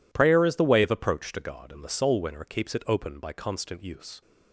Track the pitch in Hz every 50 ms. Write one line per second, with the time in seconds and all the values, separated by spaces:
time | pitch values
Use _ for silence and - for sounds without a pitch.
0 | _ _ _ - 139 156 160 170 170 170 - - 165 143 120 110 104 101 113 -
1 | - 101 82 - - - - 82 - 73 69 64 64 65 - 73 78 71 - -
2 | 135 139 131 104 85 80 73 73 80 _ - 113 110 - - 117 - - 110 101
3 | - 82 71 71 73 78 76 - - 107 98 90 - - 92 82 92 90 80 -
4 | - - - - _ _ _ _ _ _